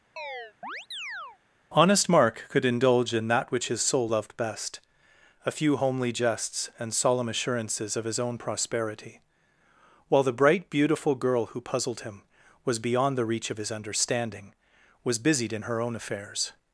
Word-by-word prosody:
Honest 195 +6 +7
Mark 115 - +5
could 135 -2 +2
indulge 120 -1 +3
in 115 0 -1
that 115 - +2
which 125 - -1
his 120 - -3
soul 130 -5 +3
loved 110 -1 -3
best; - - -5 0.7
a - - 0
few 150 -2 +2
homely 130 -2 0
jests 115 -1 -1
and 115 -1 -7
solemn 125 +2 +2
assurances 110 -2 -2
of 115 -1 -4
his 110 +1 -2
own 120 -1 -3
prosperity, 110 0 -4 0.9
while 135 - +5
the 135 - +1
bright, 145 +9 +4
beautiful 150 0 +2
girl 125 -3 0
who 125 - -10
puzzled 120 -1 -3
him, 105 -4 -13 0.4
was 120 -4 -1
beyond 125 +3 +1
the 120 - +1
reach 115 0 -3
of - - -11
his 105 0 -5
understanding, 105 -1 -2 0.5
was 120 -3 0
busied 120 -5 +2
in 110 -1 -5
her 115 0 -3
own 120 0 -3
affairs. 105 -1 -4
120 Hz, 155 wpm, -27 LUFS, 110-130 Hz, 0.9 s, Honest